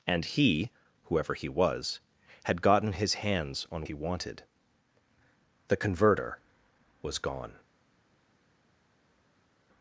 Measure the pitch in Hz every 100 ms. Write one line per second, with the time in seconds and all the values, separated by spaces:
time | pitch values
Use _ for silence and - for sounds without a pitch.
0 | - 87 80 - 143 78 - _ _ _
1 | - 80 73 - 73 69 87 64 - -
2 | _ _ _ - - 90 101 101 104 92
3 | 104 - 104 95 71 69 - 82 78 73
4 | 78 90 - 52 - _ _ _ _ _
5 | _ _ _ _ _ _ - 98 104 85
6 | 107 85 62 - _ _ _ _ _ _
7 | 78 - - 67 60 - _ _ _ _
8 | _ _ _ _ _ _ _ _ _ _
9 | _ _ _ _ _ _ _ _